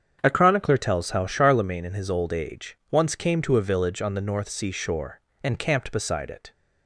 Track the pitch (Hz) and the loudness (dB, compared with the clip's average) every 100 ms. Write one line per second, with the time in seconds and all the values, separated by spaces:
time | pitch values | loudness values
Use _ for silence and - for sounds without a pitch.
0 | _ _ 139 - 180 196 - 135 - 90 | _ _ 2 6 4 4 2 2 2 0
1 | - 98 95 - 139 127 95 87 87 101 | 0 -4 -2 4 4 4 0 -4 -6 -6
2 | 95 90 85 85 73 - - - _ 147 | -2 0 0 -2 -4 -10 -16 -18 _ 0
3 | 160 - 170 170 147 123 95 92 90 95 | 2 -2 -2 0 2 2 2 0 0 -2
4 | 107 98 101 101 101 - 101 - - 80 | -4 -4 -2 -4 -6 -6 -6 -6 -4 -4
5 | 67 - _ _ 135 120 - 139 - 107 | -4 -12 _ _ -4 -4 -2 -2 -2 -6
6 | - 78 69 - - _ _ _ | -2 -4 -6 -14 -18 _ _ _